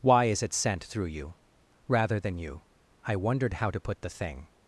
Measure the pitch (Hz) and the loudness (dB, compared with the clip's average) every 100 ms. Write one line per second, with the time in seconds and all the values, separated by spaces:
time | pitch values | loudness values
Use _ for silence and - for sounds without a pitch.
0 | 127 123 120 104 113 - 113 92 - 113 | 8 6 6 0 -2 0 0 -2 -6 -4
1 | 87 78 73 - _ _ _ _ - 120 | -4 -6 -10 -14 _ _ _ _ 0 2
2 | 110 107 101 87 80 73 _ _ _ _ | 4 0 -2 -4 -6 -10 _ _ _ _
3 | - 101 104 131 123 - 107 95 - 101 | -4 -2 0 0 0 0 -2 -4 -6 -8
4 | 87 - 90 67 73 _ | -8 -8 -8 -8 -16 _